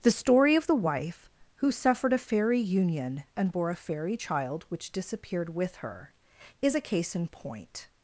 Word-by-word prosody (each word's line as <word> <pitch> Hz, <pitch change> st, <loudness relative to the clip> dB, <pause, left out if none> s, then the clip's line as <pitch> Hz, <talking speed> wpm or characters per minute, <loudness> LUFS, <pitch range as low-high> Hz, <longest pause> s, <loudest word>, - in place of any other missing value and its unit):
The 235 Hz, -, +8 dB
story 260 Hz, +6 st, +7 dB
of 320 Hz, 0 st, +3 dB
the 330 Hz, -3 st, +5 dB
wife 160 Hz, -, -3 dB, 0.3 s
who 275 Hz, 0 st, +2 dB
suffered 255 Hz, +2 st, +2 dB
a 255 Hz, -, +4 dB
fairy 240 Hz, 0 st, +1 dB
union 160 Hz, -, -1 dB
and 190 Hz, -2 st, 0 dB
bore 175 Hz, -1 st, -1 dB
a 175 Hz, -, -2 dB
fairy 170 Hz, +5 st, -5 dB
child 150 Hz, -, -4 dB
which 170 Hz, -2 st, -8 dB
disappeared 185 Hz, -3 st, -6 dB
with 180 Hz, +1 st, -3 dB
her -, -, -12 dB, 0.5 s
is 280 Hz, +2 st, +3 dB
a 305 Hz, -, +1 dB
case 175 Hz, -7 st, -3 dB
in 170 Hz, -2 st, -3 dB
point. -, -, -13 dB
185 Hz, 180 wpm, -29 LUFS, 170-250 Hz, 0.5 s, The